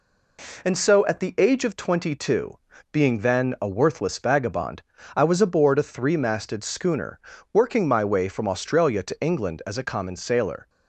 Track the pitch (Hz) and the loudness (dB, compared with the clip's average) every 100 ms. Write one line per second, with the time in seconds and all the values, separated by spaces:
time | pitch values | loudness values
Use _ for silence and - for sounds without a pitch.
0 | _ _ _ - - - 185 180 - 202 | _ _ _ -20 -20 -6 -4 0 4 4
1 | 202 - 185 - 196 262 240 - - 175 | 4 -2 -2 2 4 4 -2 -4 -2 -2
2 | 170 143 - 107 60 - _ - _ 151 | -2 -4 -2 -2 -2 -12 _ -20 _ 2
3 | 143 113 117 123 127 - 104 95 156 - | 2 2 2 2 0 -2 -4 2 0 2
4 | 98 - 120 143 117 87 65 65 _ _ | -6 -2 0 0 0 -4 -6 -10 _ _
5 | - - 156 180 202 170 143 139 147 - | -8 0 2 2 2 4 4 4 -2 -4
6 | 131 165 120 107 - 107 - - 185 143 | -2 0 0 -2 -6 -8 -8 -4 -2 -2
7 | 64 - - - _ 190 247 240 160 117 | -6 -12 -20 -20 _ 0 2 0 2 2
8 | 104 101 92 - 107 90 - 151 160 104 | 2 0 0 -2 -4 -4 0 2 2 0
9 | - - 151 170 95 80 - 107 127 110 | -4 -4 -2 -2 -4 -6 -8 -8 -6 -6
10 | 92 90 - 120 98 62 - _ | -6 -10 -2 0 0 -6 -16 _